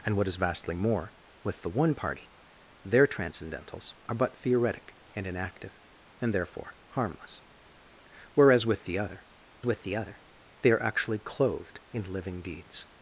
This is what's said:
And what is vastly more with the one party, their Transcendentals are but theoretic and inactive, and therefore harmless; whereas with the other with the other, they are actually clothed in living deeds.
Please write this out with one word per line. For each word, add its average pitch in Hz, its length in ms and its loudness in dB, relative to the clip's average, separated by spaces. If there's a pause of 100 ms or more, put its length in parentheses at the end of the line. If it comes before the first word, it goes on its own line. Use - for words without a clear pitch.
And 107 120 0
what 98 100 2
is 90 80 -4
vastly 87 400 -4
more 98 380 -2 (300)
with - 180 -6
the 87 80 -4
one 147 240 2
party, - 360 -6 (540)
their 120 220 6
Transcendentals - 880 -8 (160)
are 117 60 -4
but 120 220 -2
theoretic 120 580 0 (200)
and 95 120 -6
inactive, 92 500 -8 (420)
and 117 140 0
therefore - 420 -4 (140)
harmless; - 520 -6 (920)
whereas 131 320 8
with 110 200 0
the 90 120 -4
other 101 260 -6 (420)
with 117 180 0
the 95 120 -2
other, 104 240 -6 (420)
they 123 100 8
are 113 120 4
actually 110 360 0
clothed - 600 -2 (120)
in 117 120 -4
living 92 380 -6
deeds. 82 440 -10 (160)